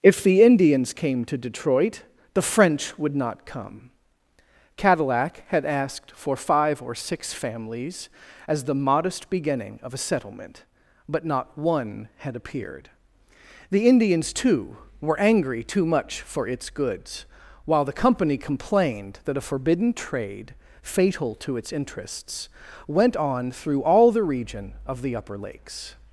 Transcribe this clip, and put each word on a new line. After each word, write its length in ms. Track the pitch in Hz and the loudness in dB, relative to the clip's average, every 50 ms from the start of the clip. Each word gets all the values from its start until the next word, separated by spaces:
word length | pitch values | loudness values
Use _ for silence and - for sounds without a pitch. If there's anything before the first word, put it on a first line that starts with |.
| - | 8
If 200 | 196 190 - - | 6 6 6 2
the 180 | 202 185 190 | 4 8 8
Indians 520 | 226 240 247 190 185 151 143 131 127 - - | 8 8 8 8 6 4 4 2 0 -4 -6
came 320 | - - 147 131 123 117 | -4 -4 -2 -2 -2 -4
to 120 | - 151 | -4 -6
Detroit, 640 | 127 117 123 107 - - 151 127 131 170 220 - - - _ _ _ _ _ _ | -6 -6 -8 -10 -4 -2 0 2 2 2 0 -2 -8 -20 _ _ _ _ _ _
the 80 | 196 | -2
French 560 | - - - 226 202 170 151 143 - - - | -2 0 4 4 4 4 4 -2 -6 -10 -8
would 180 | - 151 147 143 | -4 -4 -2 -2
not 300 | 143 127 117 - - _ | -2 -4 -4 -6 -8 _
come. 460 | - - 127 101 101 101 107 120 123 _ _ _ _ _ _ _ _ _ _ _ _ _ _ _ _ _ | -14 -12 -12 -12 -12 -16 -20 -20 -20 _ _ _ _ _ _ _ _ _ _ _ _ _ _ _ _ _
Cadillac 680 | - - 196 180 156 151 135 123 117 135 165 - - - - | 2 4 4 4 4 4 2 2 2 0 -2 -4 -14 -8 -2
had 140 | - 160 143 | -2 0 0
asked 460 | 151 147 139 139 139 - - _ - - | 0 -2 -2 -4 -4 -8 -14 _ -20 -20
for 220 | - - 147 135 | -8 -4 -4 -4
five 460 | - - - 151 147 151 151 147 - | -4 0 2 2 2 4 2 -2 -4
or 140 | 123 123 117 | -6 -12 -10
six 380 | - - - 180 - - - - | -10 -6 -8 -8 -8 -8 -12 -10
families 760 | - - 123 110 117 113 110 113 120 127 160 185 - - - _ - - - - - - | -8 -8 -8 -8 -8 -10 -10 -8 -8 -8 -10 -10 -12 -16 -18 _ -20 -20 -20 -20 -18 -4
as 200 | - 156 151 123 | -4 -4 -2 -2
the 100 | 143 139 | -2 -2
modest 520 | 139 139 135 139 151 165 185 175 - - _ | 0 2 2 2 2 0 -2 -6 -8 -8 _
beginning 520 | 190 180 147 151 139 127 101 101 107 113 | -4 -4 -2 -2 -4 -4 -6 -10 -14 -14
of 100 | - 123 | -14 -12
a 120 | 131 131 - | -10 -8 -4
settlement; 580 | - 175 127 - 101 104 98 98 - - - _ _ _ _ _ _ _ _ _ - | -4 -4 -4 -4 -10 -16 -16 -18 -18 -20 -20 _ _ _ _ _ _ _ _ _ -6
but 160 | 147 156 160 | -6 -4 -2
not 340 | 160 147 131 127 - - 151 | -2 -2 -2 -4 -6 -10 -4
one 480 | 147 170 165 147 120 107 104 107 107 - _ _ | -2 0 0 0 -2 -6 -10 -12 -14 -16 _ _
had 180 | - 165 - | -12 -10 -10
appeared. 540 | 127 _ - - 135 104 - - - - - _ _ _ _ _ _ _ _ _ _ - - - - - _ | -10 _ -8 -8 -8 -8 -8 -12 -16 -20 -20 _ _ _ _ _ _ _ _ _ _ -20 -20 -20 -20 -8 _
The 180 | 190 196 220 240 | 0 4 6 8
Indians, 440 | 262 240 226 202 175 165 151 - | 8 8 6 6 4 2 0 -4
too, 440 | - - - 254 190 123 92 - - - - - - - | -6 0 2 4 4 4 0 -8 -14 -20 -20 -20 -16 -6
were 180 | 147 156 156 - | -2 -2 0 2
angry 460 | 202 214 226 214 147 131 123 117 - | 4 4 4 4 2 0 -4 -6 -6
too 200 | - - 208 170 | -2 -2 0 2
much 360 | 165 165 143 - - - - | 2 2 0 0 -2 -12 -14
for 260 | - - - 156 117 | -12 -8 -6 -4 -4
its 240 | 104 127 - - - | -4 -4 -6 -8 -12
goods; 540 | - - 143 123 98 90 - - - - - - - - - - - - - | -4 -2 -2 -2 -2 -6 -10 -16 -16 -16 -16 -20 -20 -20 -20 -20 -20 -16 -2
while 200 | - 160 147 143 | 0 0 0 0
the 160 | 135 - - | -2 -2 2
company 360 | - 254 247 - 190 151 143 | 4 4 4 4 2 0 0
complained 840 | - - - 143 131 - - 208 196 185 143 110 104 98 98 95 - _ | -2 -2 -4 -6 -6 -2 0 2 2 2 2 -2 -4 -10 -14 -16 -10 _
that 120 | 156 139 | -6 -6
a 120 | 139 - - | -4 -4 -4
forbidden 440 | 143 135 127 160 170 175 226 240 | -6 -2 0 0 2 2 2 0
trade, 640 | 233 - - - - 127 107 98 101 98 110 120 - - _ _ - - | -2 -2 -8 -6 -6 -6 -6 -8 -10 -14 -16 -18 -20 -20 _ _ -20 -18
fatal 540 | - - - 196 185 196 180 - 156 117 107 | -16 -4 2 2 2 2 2 0 -4 -6 -6
to 220 | - - - 131 | -6 -6 -4 -4
its 160 | 117 - - | -4 -6 -6
interests, 760 | - 147 139 - - - - - - - - - - - - - _ - - - - - - | -6 -6 -6 -6 -8 -12 -12 -12 -14 -14 -12 -12 -12 -12 -12 -14 _ -20 -20 -20 -20 -16 -12
went 300 | - 147 180 226 247 - | -2 2 4 4 4 4
on 340 | - 156 139 131 123 123 127 | 0 -2 -2 -2 -2 -4 -6
through 320 | 123 - - 156 143 139 | -8 -6 -4 -2 -2 0
all 300 | - 160 175 214 233 240 | 4 6 6 8 8 6
the 100 | 208 226 | 6 2
region 520 | 208 160 139 123 117 - - 107 98 - - - - | 0 0 -2 -4 -4 -8 -10 -12 -12 -12 -14 -14 -10
of 160 | - 135 120 | -10 -8 -6
the 140 | 127 135 120 | -4 -4 -4
upper 200 | 110 - - 104 | -6 -8 -8 -12
lakes. 600 | 101 101 104 - - _ - - - - - - - - _ | -10 -10 -12 -14 -16 _ -16 -16 -14 -14 -16 -18 -20 -20 _